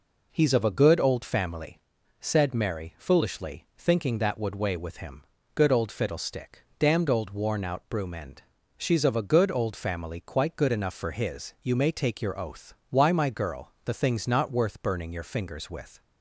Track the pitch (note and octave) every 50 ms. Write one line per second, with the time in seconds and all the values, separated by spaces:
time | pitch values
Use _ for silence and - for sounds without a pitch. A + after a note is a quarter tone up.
0 | _ _ _ _ _ _ _ - D#3+ C3+ B2+ A#2+ G2+ G#2+ F2+ - C#3 D3+ E3 E3
1 | D3 C3+ B2+ A#2+ - - - G#2+ F#2 E2+ E2 E2 D#2+ D2 - _ _ _ _ _
2 | _ _ _ _ - - - D#3 D3 C3+ A#2+ A2+ A2 F#2+ E2+ D#2+ D#2+ E2 _ _
3 | - - F3+ F3 A#2+ F#2+ - - F#2 D#2 C#2 - _ _ _ _ - - F3 E3+
4 | - C3+ A#2 G#2+ A2 G#2 - - G#2 G2+ F#2 G2 G#2 G2+ F#2 E2 F2 E2+ - -
5 | F2 D2 C#2 D2 - _ _ _ _ _ _ - D3+ C#3+ C3+ A#2+ A2+ G#2 - -
6 | A#2 G2+ E2+ D#2 - - - E2+ D2 _ - - _ _ _ _ D3+ D3 D#3 E3+
7 | F3 D3 B2 A2+ A2 F#2+ G2+ G2+ G#2+ G#2+ G#2+ G#2 F#2+ F2+ F2 - _ _ A#2 G#2+
8 | G2 F2+ E2+ E2 D2+ C2+ C2 - _ _ _ _ _ _ _ _ - - E3+ D#3
9 | C3 C#3 A2 A#2 G#2 F#2 D3+ E3 F#3+ F#3+ D#3+ B2+ A#2 A2+ G2+ - - G2 F2+ E2+
10 | E2 D#2+ E2 E2+ _ - - C3+ C3+ D#3+ _ - D3 C3 A#2+ G#2 G2+ F#2 - -
11 | - E2 D2+ G2+ A#2 F2+ C#2 C#2 - - _ _ _ B2 B2 B2 C#3 D#3+ - -
12 | C#3+ B2 G#2+ - A#2 G2+ - F#2+ F#2 D2+ - - - - - _ _ _ - C3
13 | C#3+ D#3+ F3+ E3+ D3+ C#3 G#2+ - G#2+ F2 D2 C2 - _ _ _ _ - A#2 -
14 | - C3 A#2+ A2 - B2 A#2+ C3 D3 - C3 A#2+ A#2 G2+ - - - G#2+ F#2 F2+
15 | E2 E2 E2+ E2+ E2 - - A2+ G2 E2+ D#2 D2+ - - F2 D2 - - - -
16 | _ _ _ _